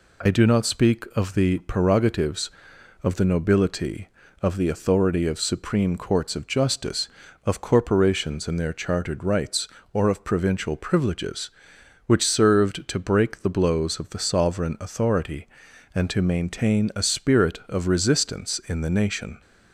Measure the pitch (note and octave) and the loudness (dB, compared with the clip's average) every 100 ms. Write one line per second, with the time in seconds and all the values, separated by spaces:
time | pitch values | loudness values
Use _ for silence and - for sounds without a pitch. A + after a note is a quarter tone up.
0 | _ _ G2+ G2 A2 A#2 - - A#2 A2+ | _ _ 0 4 6 4 0 2 2 2
1 | - - F#2+ G2+ F#2 F2+ - G2 F#2 G2+ | -4 -4 -2 2 2 0 -2 0 4 4
2 | A2+ - D2+ - - - - - - _ | 2 0 -4 -4 -10 -12 -20 -20 -20 _
3 | G#2 F2+ F#2 F2 E2 G2 F#2 - D2+ - | -4 0 0 2 2 2 2 -2 -8 -8
4 | F#2 _ - _ F#2+ F#2+ F2 D2 - F#2+ | -14 _ -20 _ -4 0 -2 -2 0 2
5 | F#2+ F2 E2+ D#2 - F2+ - G#2+ F#2+ F2 | 2 0 -2 -2 -4 -6 -2 0 0 -2
6 | - F#2 - D2+ - C3+ C3+ - - - | 0 -2 0 -8 -4 -2 -2 -2 -6 -6
7 | - - - - - - - A#2+ - G2 | -8 -10 -20 -6 -4 -4 2 2 4 4
8 | F#2+ F#2+ D#2+ D2+ - E2+ D#2+ - - F2 | 4 2 -4 -6 -4 -4 -4 -6 -4 -2
9 | E2+ D2+ F2+ G2+ - - - - _ G#2 | -2 -6 -2 -2 -2 -6 -8 -16 _ 0
10 | G#2 G2 - F#2 F#2+ F#2+ - D2+ - F3 | 0 0 -2 0 0 -2 -4 -8 -2 0
11 | B2 E2 - - - _ - - - _ | 0 -4 -8 -8 -14 _ -20 -20 -20 _
12 | - A2+ - - G#2+ G#2 G2+ - - G2 | 0 2 2 4 6 6 2 -2 -8 -8
13 | F2+ G2 A#2 - G2 F#2 F2 E2 D#2+ - | 0 2 2 -2 -4 0 2 2 -2 -6
14 | D#2 - - F#2+ E2+ F2+ E2+ E2 F2 - | -10 -8 -2 0 0 0 -6 -6 -10 -4
15 | A2+ G2+ D#2+ D2 - - - - _ F#2 | 0 0 -2 -12 -14 -20 -20 -20 _ -4
16 | F2+ G#2 F2+ F2 F2 - A2+ G#2+ G#2+ G2+ | 0 2 2 0 -2 -2 0 2 0 -2
17 | - - - C3 E2+ - - F#2 F2+ F#2 | -4 -2 2 4 4 0 -6 -4 0 2
18 | G2+ D3+ - F#2 F#2 - - E2+ D#2+ F#2+ | 2 0 -2 -8 -8 -10 -6 -4 0 0
19 | G#2 - - - _ _ _ | 0 -4 -10 -16 _ _ _